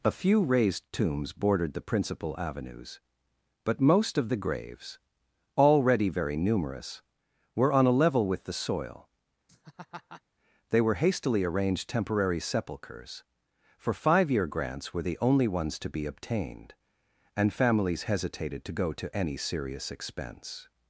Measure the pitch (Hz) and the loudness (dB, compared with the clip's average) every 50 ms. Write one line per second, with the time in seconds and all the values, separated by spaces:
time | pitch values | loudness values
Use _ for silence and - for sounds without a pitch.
0 | - 110 - - - 185 208 220 185 131 127 127 113 98 87 - _ _ - - | 2 0 0 2 2 4 4 4 4 4 4 4 4 4 2 -2 _ _ -2 0
1 | 110 80 73 73 73 71 - - 101 101 101 87 85 78 69 76 - - 123 104 | 0 0 0 -2 -4 -6 -6 0 2 2 2 2 0 -2 -4 -8 -4 -2 0 0
2 | 92 - - - - 80 73 - 87 78 69 71 65 62 60 58 60 - - - | 0 -2 -6 -6 -6 -6 -4 -4 -6 -6 -6 -8 -10 -10 -12 -14 -16 -16 -18 -20
3 | _ _ _ _ _ _ _ _ _ _ _ _ _ 110 113 - 135 143 170 208 | _ _ _ _ _ _ _ _ _ _ _ _ _ -4 0 4 6 6 6 6
4 | 220 - - 151 120 107 127 104 92 87 73 60 57 58 60 - - - - _ | 2 0 -2 -2 -2 -2 -4 -2 -2 -4 -4 -4 -6 -12 -14 -16 -16 -18 -18 _
5 | _ _ _ _ _ _ _ _ _ _ _ - 139 147 151 147 127 127 123 107 | _ _ _ _ _ _ _ _ _ _ _ 4 6 6 6 6 4 4 4 4
6 | 104 95 76 87 82 73 73 78 87 101 113 101 78 67 67 64 - - - - | 2 0 0 0 -2 0 0 0 2 2 2 2 0 -2 -6 -8 -12 -12 -14 -16
7 | _ _ _ _ _ _ _ _ _ _ _ 110 123 143 143 135 131 127 123 131 | _ _ _ _ _ _ _ _ _ _ _ 0 2 4 4 4 6 6 6 6
8 | 156 170 135 127 104 95 95 - _ - 87 - - - 104 80 67 58 - - | 4 4 4 2 2 2 0 -2 _ -8 -8 -6 -4 -2 -2 -2 -4 -6 -10 -16
9 | - _ _ _ _ _ _ _ _ _ _ _ _ 156 _ - 170 _ - 170 | -20 _ _ _ _ _ _ _ _ _ _ _ _ -20 _ -20 -20 _ -18 -18
10 | _ _ 165 151 _ _ _ _ _ _ _ _ _ _ - 117 113 110 107 87 | _ _ -20 -20 _ _ _ _ _ _ _ _ _ _ 2 2 2 2 0 2
11 | 151 185 190 - - 139 117 101 92 87 82 98 98 95 95 87 - - - 120 | 2 0 0 0 -2 0 0 0 0 0 0 0 0 0 0 -2 -4 -4 -4 -4
12 | 104 - 110 104 98 92 87 82 - - - 113 - - 76 - - - - 60 | -2 0 0 0 2 2 0 -2 -4 -4 -4 -4 -4 -6 -14 -14 -14 -18 -16 -16
13 | 60 - - - _ _ _ _ _ _ _ _ _ _ _ _ - 120 107 - | -16 -16 -18 -18 _ _ _ _ _ _ _ _ _ _ _ _ -4 -4 -4 0
14 | - 156 165 185 185 143 131 107 90 76 - 82 71 64 65 71 - - - 87 | 2 4 4 4 4 4 2 2 0 0 -2 -4 -4 -4 -6 -8 -10 -6 -6 -4
15 | 80 90 82 - 113 123 139 135 127 110 90 87 80 78 76 - - 76 - 80 | -2 -2 -2 0 2 2 4 4 2 2 0 -2 -2 -2 -4 -6 -8 -6 -6 -4
16 | 73 73 71 - - - 117 107 85 62 57 55 57 - - _ _ _ _ _ | -6 -6 -8 -10 -6 -4 -4 -4 -4 -6 -8 -14 -18 -20 -20 _ _ _ _ _
17 | _ _ _ _ _ _ _ 104 104 104 - - 131 123 113 107 98 90 85 78 | _ _ _ _ _ _ _ 0 0 0 2 2 2 4 4 4 2 0 -2 -2
18 | - - 107 95 - 85 - - 82 73 69 65 _ - 85 - - 82 76 - | -2 -2 -2 -2 -2 -6 -6 -6 -6 -6 -6 -8 _ -8 -4 -2 -2 -2 -2 -6
19 | - 85 - 101 95 78 69 67 - - 92 80 69 67 67 69 - - 69 - | -8 -6 -4 -2 -2 -2 -4 -6 -6 -6 -4 -4 -4 -6 -8 -8 -10 -10 -10 -10
20 | - - - - 71 58 - - - - - - - _ _ _ _ | -12 -12 -10 -10 -12 -10 -14 -16 -16 -16 -16 -16 -18 _ _ _ _